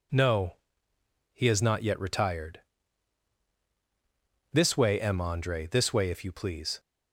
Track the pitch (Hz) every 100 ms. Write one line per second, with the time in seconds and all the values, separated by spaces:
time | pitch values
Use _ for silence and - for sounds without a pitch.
0 | _ 131 131 110 90 - _ _ _ _
1 | _ _ _ _ 123 101 117 107 107 98
2 | 95 - 98 85 80 87 _ _ _ _
3 | _ _ _ _ _ _ _ _ _ _
4 | _ _ _ _ _ 143 170 - 113 104
5 | 107 92 87 85 87 85 80 127 - 113
6 | 95 85 95 - 98 78 78 - _ _
7 | _